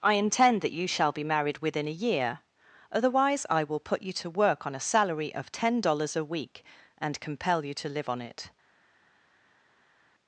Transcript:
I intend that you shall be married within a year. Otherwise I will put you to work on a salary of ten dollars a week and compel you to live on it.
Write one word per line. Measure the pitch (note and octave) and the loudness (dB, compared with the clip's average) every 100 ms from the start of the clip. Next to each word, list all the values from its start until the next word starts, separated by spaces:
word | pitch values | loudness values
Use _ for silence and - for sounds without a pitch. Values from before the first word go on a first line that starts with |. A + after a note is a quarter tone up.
I | G3+ | 4
intend | G#3 G#3 - B3+ A3 | 4 2 6 6 6
that | D#3 | 0
you | D#3+ F3+ | -2 -4
shall | - D3+ | 2 0
be | D3 | 0
married | D3+ D#3 D3 C#3+ | -2 0 0 -2
within | D#3 D3+ D3+ | -2 -2 -4
a | D#3+ | -2
year. | A#3+ E3 A#2+ C3 _ _ _ - - | 0 2 0 -4 _ _ _ -20 -4
Otherwise | A3+ B3 C4 C#4 C#4+ - | 0 2 4 2 0 0
I | D#3+ | 0
will | D3 D3+ | 0 -4
put | - - | -2 -4
you | F#3+ | -4
to | - F3 | -8 -6
work | E3+ G#3 D3 | 2 4 2
on | C#3+ | -4
a | C3+ | -6
salary | - A3 G3 D#3 D3+ | 0 2 2 -2 -4
of | - - | -6 -10
ten | - A3+ A#3+ | -2 0 2
dollars | F3+ D3+ D3+ | 2 2 0
a | E3 | -2
week | D3+ E3 B2 - - - - _ | -4 -6 -6 -14 -20 -20 -20 _
and | D3+ C#3+ | -6 -4
compel | - D3 F#3 E3+ | -8 -4 0 0
you | C#3+ | 0
to | C#3+ D#3 | -8 -6
live | C#3+ C#3+ | -4 -4
on | B2 | -6
it. | A#2 - - _ _ _ _ _ _ _ _ _ _ _ _ _ _ _ _ _ | -6 -14 -18 _ _ _ _ _ _ _ _ _ _ _ _ _ _ _ _ _